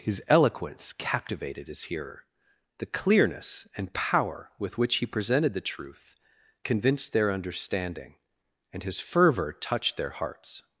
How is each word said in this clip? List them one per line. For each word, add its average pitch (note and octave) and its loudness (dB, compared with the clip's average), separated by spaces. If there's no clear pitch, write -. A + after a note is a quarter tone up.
His G2+ -2
eloquence - 4
captivated D2 -6
his D2+ -8
hearer, - -8
the G#2+ -6
clearness - 2
and G2 -6
power G#2 0
with G2 -4
which A#2 2
he - 0
presented A#2 2
the F#2+ -4
truth - -10
convinced B2+ 0
their G#2+ 4
understanding, F2+ -4
and G2 -6
his F#2 -4
fervor A#2 4
touched - -2
their C#2+ -2
hearts. - -6